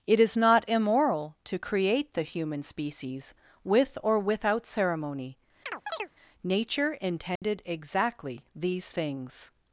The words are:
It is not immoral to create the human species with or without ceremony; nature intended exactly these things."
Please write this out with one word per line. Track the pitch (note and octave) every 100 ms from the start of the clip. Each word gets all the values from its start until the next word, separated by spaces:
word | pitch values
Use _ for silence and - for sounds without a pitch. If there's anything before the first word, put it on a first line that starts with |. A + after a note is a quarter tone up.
| -
It | G#3+
is | A3
not | A3+ A3+ A3+ -
immoral | A3+ G#3 A#3 D4 D#3+ D3+ -
to | - F#3
create | - G3+ F#3+ B3 D4
the | -
human | D#3 E3 D#3 D3
species | C#3+ - D3 - C3 C3 - - _ _
with | F#3 G#3+ C4+ -
or | G#3+ G#3+
without | G3 G#3+ G#3+ A3+
ceremony; | - - F#3 D#3+ D3 C#3 B2+ - _ _ - D4 G#5 D#5+ F#4+ _ - _
nature | F3+ G3 A#3 - C#4+
intended | D4+ F#3 E3+ - F3+ G#3 G#3 -
exactly | E3 D3+ F#3+ A#3 - C#3+ A#2+ _
these | D#3 F3 F3+ -
things." | - D3+ C3+ B2+ - - _ _